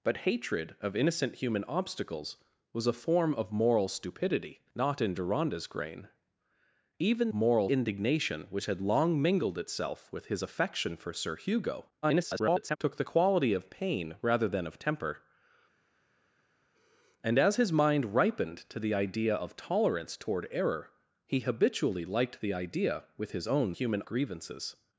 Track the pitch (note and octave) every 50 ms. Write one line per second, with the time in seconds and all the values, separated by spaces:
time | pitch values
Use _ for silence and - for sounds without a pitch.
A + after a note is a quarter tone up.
0 | _ - A2 - - F#3 A#3 A#3+ - - G#2+ E2 D#2+ E2 - _ - G2+ F#2+ G#2+
1 | C3+ E3 D#3 - C#3+ A#2+ - - C3 B2 A2 G2+ G2+ - C3+ F3 F#3 - - -
2 | G2 - E2 D2+ D2+ - - _ _ _ _ _ _ _ - A#2+ A2 A#2+ A#2 -
3 | - E3 E3 F3 E3 D#3+ C#3 A#2 G#2+ F#2+ G#2+ G#2+ A2+ A#2+ A#2+ A2 G2 F#2+ - -
4 | - F#2 - - F3 F#3+ F#3 G#2+ - - - _ _ _ _ A2+ B2+ C#3+ C#3+ -
5 | B2 G2+ F2+ F#2 F2+ F2 G2+ C3+ E3 D3 F#2 E2+ - - - - D2+ D#2 E2+ F#2
6 | F#2+ - _ _ _ _ _ _ _ _ _ _ _ _ _ _ _ _ _ _
7 | E3+ G#3 A#3+ A3+ A#3+ A3+ G#3 G#2 A2 A#2 A#2+ A2+ G2 G2 C3+ C3 A#2+ A2+ G2+ G2
8 | G2+ A#2+ D3+ D#3 - - D#2+ D#2 - - F#2 G2 - - G2 F2+ G2 G2+ G#2+ C3
9 | D#3+ E3+ E3+ D3 C#3 E3+ G3 F3+ B2 G2+ E2+ F2 E2+ - - - E2 C2+ D2 -
10 | - _ - E2+ - - G#2+ F2+ F#2 - - - - F#2 - - - F2+ E2+ -
11 | - F2 D#2+ - - E2+ D#2+ - - F#3+ G#3+ A#3 - E2+ C2+ - - _ _ _
12 | - D3+ C#3+ F3 E3+ - - - A2 A2+ F3 F#3+ - - D#3+ _ - C#3+ - -
13 | C3+ - - E3 F3 G3 G3 F3+ C#3+ A#2+ G2 F#2 E2+ - - - F#3+ F#3+ D3+ G2
14 | E2+ D#2+ D#2+ - - A#2 A#2 A#2 A2+ G2 F#2 F#2+ F2 E2+ - - - D3+ D#3 D3+
15 | - D#2 D2+ - _ _ _ _ _ _ _ _ _ _ _ _ _ _ _ _
16 | _ _ _ _ _ _ _ _ _ _ _ _ _ _ _ _ _ _ _ _
17 | _ _ _ _ - A2+ A#2+ B2+ D3 G3 G#3+ A#3+ A#3+ F#3+ D#3+ D3+ D3 D3+ D3 D3
18 | B2 G2+ G2 B2 D#3+ A3 A3+ - F#2+ E2 E2 - - _ - A#2 G#2+ G#2+ G#2 G2
19 | G2+ G2 F#2+ A2 A2 A2 G#2 - F2+ F2+ - - - - E3+ G#3 A3+ E3 F#2+ E2+
20 | D#2+ - - - - - G2+ F2+ E2+ - - D3+ F#3+ D3+ E2+ D2+ - - _ _
21 | _ _ _ _ _ _ C3+ C3 A2+ B2+ A#2 A#2+ F#3+ C4 - - D#3+ B2 F#2+ F2+
22 | E2+ F2 F#2+ A2+ C3 B2 - - - G2+ F#2+ F2+ F#2 F2 - F3 G3+ A#2 D#2 D#2
23 | - _ _ - G#2+ - - F#2 E2+ G#2+ C3 D3 B2+ F#2+ F2 - C3 A#2 G#2+ G2+
24 | - - G#2+ B2 C#3+ A2+ F2+ E2 - - - C2+ - - - _ _ _ _